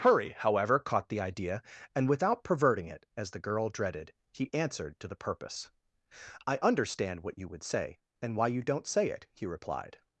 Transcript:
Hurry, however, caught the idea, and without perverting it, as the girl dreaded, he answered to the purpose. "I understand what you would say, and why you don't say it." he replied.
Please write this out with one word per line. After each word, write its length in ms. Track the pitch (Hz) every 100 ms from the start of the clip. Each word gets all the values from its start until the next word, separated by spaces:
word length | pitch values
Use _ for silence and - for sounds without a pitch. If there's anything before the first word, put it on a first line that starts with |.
Hurry, 300 | 254 180 90
however, 480 | - 113 104 104 131
caught 300 | - 110 -
the 120 | 107
idea, 400 | 95 92 87 104 - - -
and 160 | 139 131
without 340 | 139 185 240
perverting 440 | - 160 143 104 82
it, 180 | 78 _
as 140 | - 101
the 160 | 92
girl 240 | 101 107 110
dreaded, 420 | - 98 78 78 _ _
he 180 | - 131
answered 480 | 147 156 - 78 78
to 80 | 92
the 140 | 87
purpose. 480 | - 87 - - - _ _ _ _ - - - -
"I 100 | 135
understand 580 | 214 214 107 - 98 87
what 160 | 87 -
you 100 | 90
would 140 | 85
say, 380 | - 113 76 90 _ _
and 160 | 117
why 120 | 107 120
you 160 | 123
don't 240 | 120 143 -
say 220 | 208 190
it." 160 | - -
he 100 | -
replied. 540 | 98 82 - 67 50 - _ _